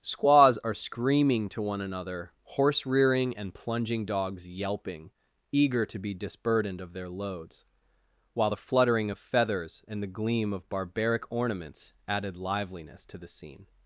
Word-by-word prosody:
Squaws 140 -4 +8
are 115 -1 -1
screaming 125 -1 +2
to 110 - -6
one 100 -1 -3
another, 90 -2 -7
horse 145 +1 +2
rearing 130 -1 +3
and 100 -3 -9
plunging 115 -1 -3
dogs 95 -3 -4
yelping, 95 -3 -6 0.4
eager 140 -5 +3
to 105 - -9
be 100 +1 -5
disburdened 100 0 -2
of 90 -2 -13
their 90 -1 -9
loads, 90 -3 -9 0.7
while 110 -3 +2
the 105 - -3
fluttering 115 -2 +3
of 100 - -5
feathers 110 -9 -1
and 105 -2 -6
the - - -4
gleam 110 +2 -2
of 95 0 -9
barbaric 110 +5 -2
ornaments 110 - -4
added 100 -2 -3
liveliness 95 -3 -6
to - - -14
the - - -15
scene. - - -15
105 Hz, 150 wpm, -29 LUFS, 95-115 Hz, 0.7 s, Squaws